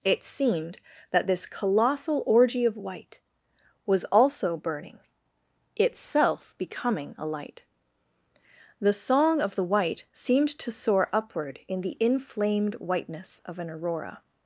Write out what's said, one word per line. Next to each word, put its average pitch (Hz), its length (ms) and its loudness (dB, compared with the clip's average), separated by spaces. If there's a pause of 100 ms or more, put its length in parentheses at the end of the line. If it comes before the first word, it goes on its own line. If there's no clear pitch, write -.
It 190 200 2
seemed 180 560 -2 (320)
that 180 160 2
this 185 180 0
colossal 247 800 0
orgy 247 400 4
of 214 100 0
white 196 440 -12 (680)
was 190 200 2
also 208 520 4
burning, 151 420 -8 (760)
itself - 840 0
becoming 175 600 -4
a - 80 -6
light. 156 380 -8 (1160)
The 202 140 4
song 302 480 2
of 196 140 -2
the 190 80 0
white 180 480 0
seemed 285 460 2
to - 140 -8
soar 196 420 2
upward 190 540 -4
in 185 140 -4
the 185 180 -6
inflamed 208 760 0
whiteness 175 680 -6
of 180 140 -10
an 170 100 -8
aurora. 160 520 -6 (240)